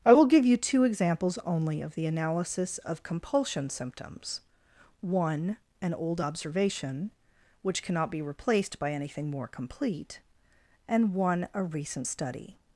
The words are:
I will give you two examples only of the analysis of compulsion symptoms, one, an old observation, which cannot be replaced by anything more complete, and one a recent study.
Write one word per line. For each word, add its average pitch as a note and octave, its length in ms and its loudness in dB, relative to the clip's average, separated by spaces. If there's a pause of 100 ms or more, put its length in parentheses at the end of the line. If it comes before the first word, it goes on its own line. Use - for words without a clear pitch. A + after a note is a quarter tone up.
I A#3 100 10
will D4 120 10
give C4+ 200 6
you B3 120 6
two B3+ 260 2
examples F3+ 600 2
only D#3 380 -2
of D3+ 140 -8
the D#3+ 100 -4
analysis D#3+ 720 -2
of - 240 -8
compulsion E3 680 -2
symptoms, - 720 -12 (600)
one, F3 560 -2 (240)
an F3 120 -2
old E3+ 280 -4
observation, D#3+ 880 -4 (520)
which F#3+ 200 -4
cannot E3 260 0
be D#3 120 -6
replaced G3 580 -2
by D3 140 -2
anything C#3+ 360 -6
more C#3 200 -6
complete, - 720 -6 (680)
and A3+ 260 2
one F3+ 400 0
a G3+ 100 -4
recent D3+ 440 -6
study. - 540 -8 (160)